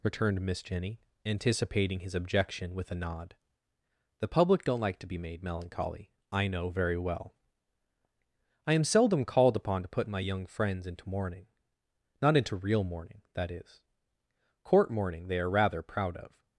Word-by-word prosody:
returned 105 -3 +1
Miss 95 -1 -3
Jenny, 95 +5 -6 0.3
anticipating 105 -3 +1
his 95 0 -9
objection 90 0 -1
with 95 -1 -7
a - - -4
nod. 85 -1 -8 0.8
'The 110 - -2
public 175 - +5
don't 125 -5 0
like 100 -3 -1
to - - -13
be 90 -1 -7
made 85 +1 -10
melancholy, 85 -1 -6 0.2
I 100 0 +2
know 90 -2 -3
very 85 -1 0
well. 90 -1 -5 1.3
I 155 - +5
am 160 0 +5
seldom 195 - +5
called 125 +1 +6
upon 95 -3 -2
to 90 - -11
put - - -2
my 100 -2 -4
young 95 -1 -4
friends 95 -1 -2
into 90 +2 -11
mourning; 95 0 -6 0.7
not 150 +1 +7
into 115 -5 0
real 100 +2 +1
mourning, 90 +4 -10
that 90 -1 -3
is; 85 -1 -14 0.8
Court 195 +2 +6
mourning 90 -6 -4
they 90 -1 0
are 90 0 -1
rather 100 -4 +3
proud 95 -2 -4
of. - - -17
95 Hz, 165 wpm, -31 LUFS, 90-110 Hz, 1.3 s, not